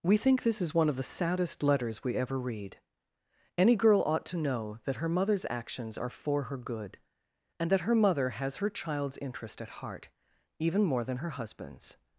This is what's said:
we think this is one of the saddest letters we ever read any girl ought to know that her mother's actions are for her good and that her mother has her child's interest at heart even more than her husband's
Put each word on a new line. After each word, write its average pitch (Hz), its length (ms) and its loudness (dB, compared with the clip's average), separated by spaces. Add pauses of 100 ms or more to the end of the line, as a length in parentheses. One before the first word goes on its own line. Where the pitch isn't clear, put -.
we 202 140 6
think 262 260 2
this 220 180 0
is 160 120 -2
one 160 160 4
of 131 80 -2
the 131 60 -2
saddest - 580 -2
letters 131 420 2
we 120 120 0
ever 127 240 0
read 110 380 -6 (800)
any 214 180 6
girl 208 260 6
ought - 260 0
to 185 100 -4
know 117 480 -2
that 131 120 -2
her 160 120 -2
mother's 185 400 2
actions 117 480 -6
are - 120 -4
for 143 340 -2
her 135 140 -6
good 113 400 -6 (640)
and 165 100 0
that 185 120 2
her 185 120 2
mother 180 380 4
has 135 260 -4
her 202 120 0
child's 147 500 -4
interest 120 400 -8
at 113 80 -8
heart - 420 -10 (500)
even 165 240 2
more 131 200 2
than 123 140 -2
her 160 120 -4
husband's 92 680 -10 (240)